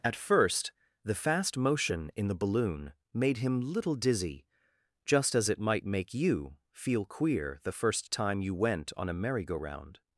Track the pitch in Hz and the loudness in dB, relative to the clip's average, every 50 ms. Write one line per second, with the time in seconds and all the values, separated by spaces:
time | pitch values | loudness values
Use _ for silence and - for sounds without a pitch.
0 | - 117 - - - - 202 175 107 87 - - - - _ _ _ _ _ _ | 0 -2 -2 -2 0 4 6 6 6 6 4 -2 -4 -6 _ _ _ _ _ _
1 | _ 104 104 - - 151 156 175 98 - - 131 127 135 151 143 - - 98 82 | _ -4 -4 0 0 0 0 2 0 -2 -2 2 2 2 2 2 0 0 -2 -2
2 | 78 76 _ - 104 101 98 85 101 98 98 120 120 98 80 73 73 71 - _ | -4 -6 _ -2 0 0 2 2 2 2 2 2 2 2 -2 -4 -8 -10 -14 _
3 | _ _ - 117 123 139 135 113 127 131 131 123 123 139 170 226 220 180 151 123 | _ _ -2 0 2 2 2 2 0 0 0 0 -2 -2 -4 -2 -2 -2 -2 2
4 | 110 127 120 98 90 82 71 69 _ _ _ _ _ _ _ _ _ _ _ _ | 2 2 2 2 0 -4 -6 -10 _ _ _ _ _ _ _ _ _ _ _ _
5 | _ - 143 139 139 - - 120 104 104 104 - 107 107 110 95 - 95 98 98 | _ 2 2 2 2 2 2 2 2 2 0 0 2 0 0 0 0 -2 -2 -2
6 | 90 - - 123 160 185 127 78 71 67 71 _ _ _ _ - - 131 123 110 | -2 -4 -4 -2 0 2 0 0 -2 -8 -12 _ _ _ _ -8 -2 0 0 0
7 | 98 _ - - 151 165 139 92 73 69 69 73 _ 95 92 - - 113 104 - | -2 _ -4 -2 0 0 0 0 -2 -4 -8 -6 _ -8 -4 0 0 0 0 0
8 | - - - - 107 101 101 98 95 95 92 85 107 117 104 82 76 - - - | -4 -6 -4 -2 0 0 0 0 0 -2 0 0 2 0 0 -2 -4 -8 -8 -6
9 | 92 90 85 87 101 123 135 113 87 - 87 76 76 73 71 71 76 76 - - | -4 -4 -2 -2 -2 -2 -2 -4 -4 -4 -4 -4 -4 -6 -8 -10 -12 -16 -20 -20
10 | _ _ _ | _ _ _